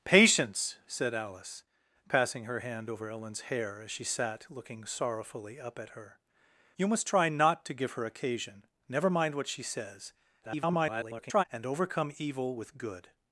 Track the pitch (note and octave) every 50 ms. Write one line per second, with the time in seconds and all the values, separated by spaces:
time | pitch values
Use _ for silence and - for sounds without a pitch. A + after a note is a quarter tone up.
0 | _ - F3 F#3+ A3+ G#3+ - - C#3 G#2+ G2 - - - - - _ - - -
1 | C#3 B2 A#2 A2 A2 G#2 F#2 F#2 - - - - _ _ _ _ _ _ _ _
2 | _ _ - C3 B2 A#2 - B2+ A2+ A#2 B2 A2+ A#2 B2 A#2 A2+ A2 A2 A2+ G#2
3 | A2 G#2+ A2 A2+ A2 A2 G#2+ - - - C#3 A#2+ A2+ G2+ G2+ G#2 A2 G#2 - -
4 | A#2+ - - - B2 A2+ A2 - - - C#3 C3 - - A#2+ A2 A2 - - -
5 | C#3+ A#2+ A2+ A2 G#2+ - - A#2+ G#2 G#2 A#2 D3 B2 A#2+ - - A2 A2 - A#2
6 | G#2+ G2+ - _ _ _ _ _ _ _ _ _ _ _ _ - F#3 G3+ A3+ -
7 | - - - F#3+ E3 D#3+ D3+ D3 D3+ D#3 E3+ - _ - C#3+ A#2+ C3+ A#2+ - -
8 | A#2 A2 - - - B2+ A#2+ A2 - - G2+ G2+ - _ _ _ _ - B2+ D3
9 | E3+ F#3+ F3+ E3+ D#3+ D#3 C#3+ C#3+ C3 - - - A#2+ - - B2+ A2 G2 G2 G2
10 | - - _ _ _ _ _ _ _ A2+ C3 D3 C#3+ E3+ E3+ E3+ D#3+ D3+ A2+ A2+
11 | A2 A2 A#2 A2+ - C3 - G#3 F3+ _ - A#2 A2+ C3 C#3 D#3 F#3 F3 - E3
12 | D3+ D3 D3 - D#3 D3 C3+ C3 B2+ B2+ B2+ A#2 G#2 - _ C3 A#2+ A2 F#2+ F2+
13 | - - _ _ _ _